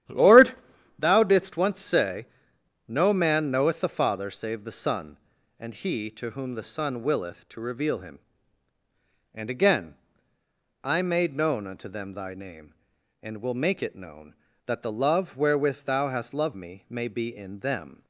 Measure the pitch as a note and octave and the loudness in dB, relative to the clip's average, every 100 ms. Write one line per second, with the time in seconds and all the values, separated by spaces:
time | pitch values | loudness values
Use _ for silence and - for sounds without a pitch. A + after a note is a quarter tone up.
0 | - B2 E3 A#3 - - _ _ _ - | -8 4 10 10 10 2 _ _ _ -2
1 | D#3+ G3+ G3 G3 - - G3 - - E3 | 4 4 6 4 2 0 0 -2 0 2
2 | G2+ F#2 A#2 _ _ _ _ _ - A#2+ | 2 -4 -12 _ _ _ _ _ -6 2
3 | F#3+ G3 E3 D#3 D3+ C3 D3 D#3 E3+ - | 2 4 2 2 2 2 2 0 -4 0
4 | C3 G2 G2 - A2 A2 G#2+ - D3+ G#2+ | 0 0 -6 -6 -8 -6 -8 -4 -2 -2
5 | D#2 D2+ _ _ _ _ A#2 A#2 G3 B2+ | -6 -18 _ _ _ _ -12 -6 -4 -4
6 | G#2+ - A#2 C3+ C3 A#2 G#2 - D3 B2 | -6 -8 -8 -6 -6 -8 -8 -6 -4 -2
7 | A#2+ C3+ F2 - _ - A#2 A#2+ D3+ A2 | -2 -2 -4 -12 _ -10 -8 -4 -4 -4
8 | F2+ D2 _ _ _ _ _ _ _ _ | -8 -18 _ _ _ _ _ _ _ _
9 | _ _ _ A2 A2 B2+ G3+ C#3 D#2+ C#2+ | _ _ _ -10 -8 2 4 2 -2 -20
10 | _ _ _ _ _ _ _ _ - E3 | _ _ _ _ _ _ _ _ -4 -2
11 | F3+ F3 F3 C#3 D#3+ A#2+ G2 F#2+ G#2 G#2 | 0 0 0 -2 -2 -2 -6 -12 -12 -10
12 | G2 F#2+ F#2+ F#2+ G2 D#2+ D2+ _ _ _ | -10 -10 -10 -10 -14 -16 -20 _ _ _
13 | _ _ A2 G#2+ A#2+ B2 E3 F#3+ A2 F#2+ | _ _ -12 -6 -4 -2 -2 -2 -6 -8
14 | F2 D2+ D2+ _ _ _ - A#2 A#2 G#2+ | -16 -16 -20 _ _ _ -6 -4 -4 0
15 | C#3 F3 F#3 B2+ D3 D3 C#3+ C3 - C3+ | 2 2 -2 -2 2 2 0 -2 -2 -2
16 | C#3+ B2+ A2+ C#3+ D#3 G2 F2 F#2+ _ A#2+ | 0 -4 -6 -4 -4 -4 -14 -16 _ -6
17 | A#2+ A2+ A#2 A2 F#2+ G2+ C3 A#2+ D2 C2+ | -4 -4 -6 -8 -12 -8 -6 -6 -8 -20